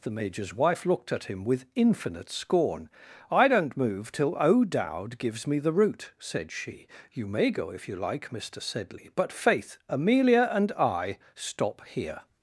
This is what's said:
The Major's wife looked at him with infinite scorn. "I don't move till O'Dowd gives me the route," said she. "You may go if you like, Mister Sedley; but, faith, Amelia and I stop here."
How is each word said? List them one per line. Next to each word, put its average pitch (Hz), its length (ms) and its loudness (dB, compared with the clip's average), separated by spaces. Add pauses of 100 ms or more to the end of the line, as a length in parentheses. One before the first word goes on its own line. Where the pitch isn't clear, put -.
The - 100 -6
Major's 101 420 -6
wife 156 320 0
looked - 260 0
at - 140 -4
him 95 180 -8
with 127 320 0
infinite 180 560 2
scorn. 95 580 0 (400)
"I 208 180 4
don't 202 300 2
move 110 380 -2
till 143 240 0
O'Dowd 120 840 2
gives 113 260 -4
me 147 140 0
the 156 140 0
route," 196 460 0
said - 340 -8
she. - 340 -12 (240)
"You 113 160 -8
may 135 240 0
go 90 200 -6
if 92 180 -12
you 101 80 -6
like, 95 340 -6
Mister - 300 -12
Sedley; - 560 -10
but, 185 160 -2
faith, - 440 0 (120)
Amelia 240 640 4
and 202 180 2
I 98 480 0 (160)
stop - 500 -4
here." - 360 -8 (220)